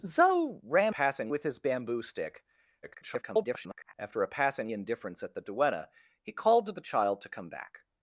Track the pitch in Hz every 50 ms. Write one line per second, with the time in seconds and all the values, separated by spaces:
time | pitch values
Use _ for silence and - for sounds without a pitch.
0 | - 175 - 311 339 381 370 349 330 277 190 - - 110 143 180 202 220 - -
1 | 139 139 135 - 120 110 139 147 - 156 123 - - 135 127 127 120 110 120 117
2 | 110 - - - 82 78 - - _ _ _ _ _ _ _ _ - - - -
3 | - - - - - - - 220 196 120 123 - - 92 - - - - - -
4 | 104 101 - 113 98 95 - - 139 139 135 - 113 110 113 104 98 101 117 -
5 | - 98 87 - - 90 90 95 - - 101 117 143 143 101 82 78 _ _ -
6 | _ _ _ _ _ - - - - 220 233 240 208 214 190 170 - - - 120
7 | 104 101 101 98 - - - - 92 82 - 65 - - - - _ _ _ _